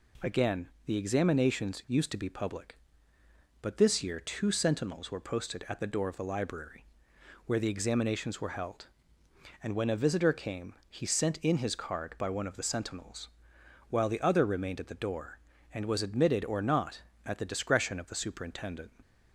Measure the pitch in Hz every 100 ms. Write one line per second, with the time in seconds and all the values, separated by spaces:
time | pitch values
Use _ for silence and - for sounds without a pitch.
0 | _ - 131 127 120 92 87 - - 107
1 | 98 127 175 139 127 - 101 - - 127
2 | 156 104 98 - 98 85 - - _ _
3 | _ _ - - _ _ 110 - 208 -
4 | 92 82 - - 202 - 170 147 107 156
5 | - 95 - 117 - - - 107 104 104
6 | 95 90 95 98 101 85 78 - - _
7 | _ _ - - - 117 110 98 107 117
8 | 110 107 120 101 101 - 90 - - _
9 | _ _ _ _ - - 113 104 113 110
10 | 147 175 170 151 110 92 92 - _ -
11 | 113 - 160 156 156 165 120 - - 87
12 | 82 - 95 98 98 87 - 113 - 90
13 | - - - _ - - - - - 117
14 | 110 110 165 180 113 92 95 90 90 87
15 | 104 87 76 - - _ - 113 104 104
16 | 101 110 165 113 - 104 104 147 90 -
17 | - _ - 104 98 101 - 131 - 92
18 | 87 - 107 - 85 - 101 82 82 -
19 | - _ _